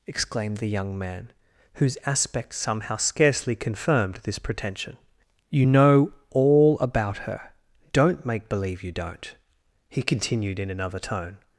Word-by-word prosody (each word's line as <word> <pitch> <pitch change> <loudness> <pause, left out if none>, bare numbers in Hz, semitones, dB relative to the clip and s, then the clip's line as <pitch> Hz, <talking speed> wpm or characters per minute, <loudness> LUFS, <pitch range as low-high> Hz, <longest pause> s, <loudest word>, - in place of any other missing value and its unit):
exclaimed 105 -2 -4
the 110 +1 -4
young 100 -2 -4
man, 95 +4 -9 0.4
whose 135 -3 0
aspect 140 -3 -1
somehow 110 -1 -3
scarcely 130 0 +3
confirmed 110 - -1
this 105 0 -5
pretension. 100 -2 -7 0.5
'You 135 -3 +3
know 140 +2 +7 0.2
all 145 +3 +6
about 110 -5 -1
her - - -10 0.4
don't 165 +7 +3
make 115 -2 -5
believe 95 -3 -5
you 90 - -8
don't,' - - -10 0.5
he - - -4
continued 100 -5 -2
in 95 -1 -5
another 95 0 -6
tone. 100 -1 -7
110 Hz, 135 wpm, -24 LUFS, 100-135 Hz, 0.5 s, know